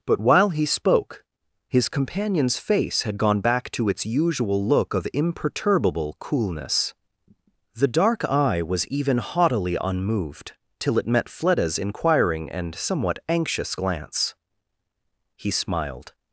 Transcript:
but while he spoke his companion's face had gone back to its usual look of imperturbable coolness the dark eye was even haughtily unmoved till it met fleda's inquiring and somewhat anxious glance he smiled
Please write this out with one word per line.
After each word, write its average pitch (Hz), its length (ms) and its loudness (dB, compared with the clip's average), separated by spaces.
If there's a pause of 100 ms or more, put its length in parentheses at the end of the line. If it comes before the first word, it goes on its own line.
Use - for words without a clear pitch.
but 110 140 2
while 151 300 6
he 151 160 0
spoke - 580 0 (440)
his 127 200 2
companion's 156 680 0
face - 460 0
had 104 140 -4
gone 104 220 4
back 120 320 0
to 110 160 0
its - 180 0
usual 113 600 0
look 117 280 2
of 92 200 0
imperturbable 139 1040 0
coolness 90 720 -2 (800)
the 127 140 -6
dark 180 380 -2
eye 131 360 0
was 87 260 -4
even 135 320 -2
haughtily 113 600 0
unmoved 92 720 -4 (280)
till 123 180 0
it - 100 0
met 120 220 0
fleda's 120 500 0
inquiring 98 720 0
and 85 260 -4
somewhat 117 440 -2 (100)
anxious 160 460 -2
glance 87 640 -4 (1000)
he 104 140 -4
smiled 73 640 -4 (180)